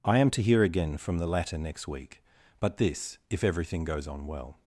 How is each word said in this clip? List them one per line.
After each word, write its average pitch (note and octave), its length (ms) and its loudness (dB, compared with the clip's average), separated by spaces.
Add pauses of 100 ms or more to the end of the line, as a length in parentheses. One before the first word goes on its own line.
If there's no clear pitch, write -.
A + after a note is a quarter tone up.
I G#2+ 140 4
am C3+ 140 6
to - 100 -2
hear A2 220 6
again E2+ 340 0
from F2 220 -2
the E2+ 80 -2
latter E2+ 320 -2
next D#2 280 -8
week, C2+ 360 -12 (380)
but - 160 -2
this, - 420 -2 (120)
if F#2 120 -2
everything E2+ 400 -2
goes D2+ 240 -4
on C#2+ 200 -10
well. C#2 320 -10 (180)